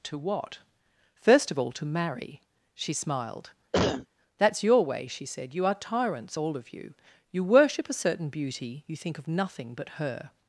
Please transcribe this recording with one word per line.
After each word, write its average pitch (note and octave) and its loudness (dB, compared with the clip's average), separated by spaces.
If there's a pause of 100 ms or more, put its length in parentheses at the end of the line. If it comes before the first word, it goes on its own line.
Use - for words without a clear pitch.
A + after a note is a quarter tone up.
"To - -10
what?" E3+ -6 (560)
"First - 8
of C3+ -2
all, B2 0
to - -8
marry." D3 -4 (320)
She - -6
smiled. B2+ -4 (880)
"That's G3+ 2
your A3 6
way," B2+ -6
she - -10
said; C3 -10
"you F3+ -2
are G3 2
tyrants G3 -4
all D#3 -2
of B2 -10
you. - -14 (380)
You F#3 -2
worship C4+ 6
a C#4 -2
certain E3 0
beauty, C3+ -6
you D#3+ -8
think D#3 -8
of C#3+ -12
nothing D#3+ -4
but - -10
her. C#3 -6 (200)